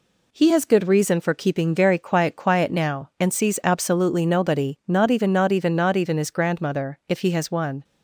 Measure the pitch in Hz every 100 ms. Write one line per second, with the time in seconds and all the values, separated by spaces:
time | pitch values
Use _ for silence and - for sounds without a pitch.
0 | _ _ _ - 320 330 - 220 180 196
1 | 196 170 - 160 - 175 165 165 190 175
2 | - 180 165 - - 180 160 175 156 139
3 | 139 _ 180 - 214 196 - 180 - 175
4 | 180 175 165 175 175 147 139 - - 180
5 | 226 240 196 190 190 196 170 165 180 190
6 | 175 156 151 - 170 175 151 143 135 147
7 | - 180 185 170 156 170 151 135 - _